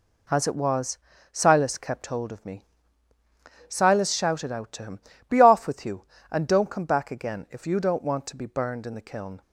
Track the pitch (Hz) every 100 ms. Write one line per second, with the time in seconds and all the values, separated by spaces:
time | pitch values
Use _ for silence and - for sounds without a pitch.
0 | _ _ _ 147 151 - 139 131 127 -
1 | _ _ _ - 170 156 135 - - 123
2 | - 120 117 110 101 95 _ _ _ _
3 | _ _ _ _ - _ - - 185 202
4 | 196 - 175 160 135 117 110 - 107 95
5 | _ _ _ 247 233 220 - - 113 98
6 | _ _ _ 156 151 190 208 - 165 143
7 | - 123 120 104 - - 160 190 185 175
8 | 143 139 - 127 120 - 123 123 117 110
9 | - 113 98 92 _